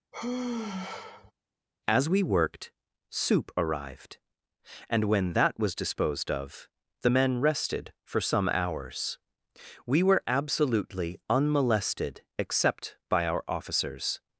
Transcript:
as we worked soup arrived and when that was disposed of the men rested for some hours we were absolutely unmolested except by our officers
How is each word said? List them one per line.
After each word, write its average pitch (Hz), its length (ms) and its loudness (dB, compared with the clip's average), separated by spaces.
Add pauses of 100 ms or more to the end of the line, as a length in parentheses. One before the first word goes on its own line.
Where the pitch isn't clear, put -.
(1900)
as 127 220 2
we 196 140 2
worked 92 480 0 (380)
soup - 480 0
arrived 73 640 -4 (680)
and 110 160 2
when 98 280 2
that 123 260 2
was 104 160 0
disposed 80 560 -2
of 69 380 -6 (320)
the 120 100 2
men 127 320 2
rested 135 540 -2 (100)
for - 160 -2
some 98 280 0
hours 78 680 -4 (720)
we 151 160 2
were 190 240 4
absolutely 117 920 0 (120)
unmolested 123 920 2 (160)
except - 600 -2 (120)
by 87 160 2
our 85 220 0
officers 78 760 -4 (180)